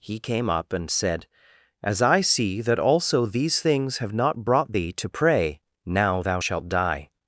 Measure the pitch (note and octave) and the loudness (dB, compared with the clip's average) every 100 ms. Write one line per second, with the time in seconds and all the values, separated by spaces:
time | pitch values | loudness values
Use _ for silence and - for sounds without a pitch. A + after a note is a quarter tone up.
0 | - A2+ - A#2 A#2+ E2 - F#2 E2 - | -8 -8 -4 -2 0 -2 -2 -6 -2 -2
1 | G2 E2 - _ _ _ _ _ G2+ G2+ | 0 -4 -8 _ _ _ _ _ -4 0
2 | B2 F#3 F#3 - G#2 G2 A2+ A#2 F#2+ D#3+ | 2 2 2 2 0 -2 0 2 4 4
3 | - C#3 A2+ A#2 D#3 - E3 C#3 C3+ - | 2 2 0 -2 0 0 2 0 -2 -4
4 | G#2+ G#2+ C3+ A#2+ A2 C3 C3+ G#2+ E2+ - | -4 0 0 -2 2 2 2 -2 -2 -4
5 | G2 - D#3+ C3+ D#2+ D2+ _ _ F2+ F#2 | -8 0 2 4 0 -4 _ _ -2 0
6 | G2+ F#2 F#2 F2+ - E2+ F2 F2+ F2+ D2 | 2 2 0 -2 -2 -4 -2 0 0 -2
7 | D2 _ | -8 _